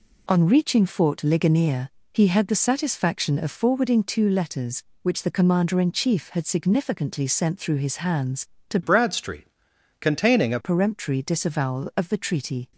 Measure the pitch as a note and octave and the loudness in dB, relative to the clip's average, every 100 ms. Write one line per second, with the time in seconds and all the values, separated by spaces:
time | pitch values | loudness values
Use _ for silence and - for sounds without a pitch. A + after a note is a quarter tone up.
0 | _ _ - F#3 E3 C4+ - A#3 F#3 - | _ _ 0 2 4 4 4 2 2 2
1 | D#3 - D3 D#3+ E3 D#3+ E3 B2+ C3 - | 0 2 0 2 4 4 2 -2 -6 -14
2 | _ - G3+ F#3+ G3+ G#3+ - C4+ C#4+ - | _ 2 4 4 0 -2 0 -2 -4 -2
3 | F3 - - C#3+ D#3 - A#3 C4 B3+ A#3 | -2 -2 -2 -2 -2 -2 0 0 2 0
4 | G3+ - G#3 F#3+ E3 - A#2+ B2 _ - | 0 0 0 0 -2 -6 -6 -8 _ -6
5 | F3+ F3+ - - F3+ F3+ F3 F3+ F3+ - | -4 -2 -4 2 4 4 2 0 0 0
6 | C4 G3 - F3 - F3 F3+ A#3 - - | 0 0 -2 -6 -4 -2 0 0 -2 -4
7 | C#3+ - C3+ - E3 F3+ - D3 C#3 - | -4 -4 -4 -2 -2 -4 -4 -2 -2 -4
8 | F3+ D#3+ C3 C3 - - _ G3+ D#3+ G3+ | -2 -2 -2 -6 -10 -18 _ -4 2 2
9 | A#3 - - D2+ _ _ _ _ _ _ | 2 -4 -8 -12 _ _ _ _ _ _
10 | D#3 D3 A3 B3 A#2+ A#2+ - F3 G3+ G#3 | -2 2 2 2 2 -2 -2 0 0 -2
11 | - C3+ C3+ E3+ E3 D3+ C3+ C3 - - | -4 -4 -2 -2 -2 -2 -2 -4 -4 -6
12 | E3+ G#3 - D#3 - B2+ B2 | -4 -4 -2 -4 -4 -8 -8